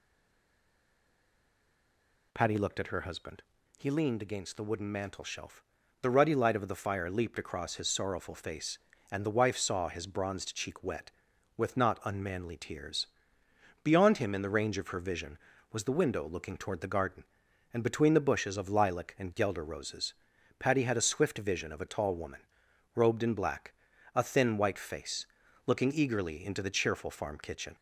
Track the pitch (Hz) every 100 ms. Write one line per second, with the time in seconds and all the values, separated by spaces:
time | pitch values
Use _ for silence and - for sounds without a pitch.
0 | _ _ _ _ _ _ _ _ _ _
1 | _ _ _ _ _ _ _ _ _ _
2 | _ _ _ - 117 107 98 - 98 90
3 | 87 82 - - _ _ _ _ 139 147
4 | 151 110 98 101 87 - 104 110 104 104
5 | 101 - - - - - _ _ _ _
6 | 127 127 151 143 117 107 95 98 104 98
7 | 85 101 113 - - 90 85 - 90 -
8 | 98 87 - 87 - 78 - - _ _
9 | _ 98 104 107 127 - - 101 82 87
10 | 92 95 95 92 - - - - 90 80
11 | - _ _ _ _ - 113 - 117 -
12 | 110 101 98 92 87 82 - 78 73 -
13 | - _ _ _ _ _ - _ 156 165
14 | 202 214 107 98 98 107 107 98 92 92
15 | 90 85 73 76 - - _ 110 104 143
16 | 160 95 73 82 - 90 - 92 98 101
17 | 95 - - _ _ _ _ 117 113 -
18 | 151 156 139 107 104 101 95 104 101 87
19 | - - 95 85 101 87 78 76 67 -
20 | - - _ _ _ _ 131 131 123 117
21 | - - 151 - 101 87 78 76 - -
22 | 101 87 78 69 _ _ _ _ _ -
23 | 117 113 117 104 87 69 - _ _ _
24 | - 123 - 143 123 107 101 - - 78
25 | - - - _ _ _ - 123 131 156
26 | 143 107 87 78 101 98 98 - 117 95
27 | 82 - 90 73 - 82 82 78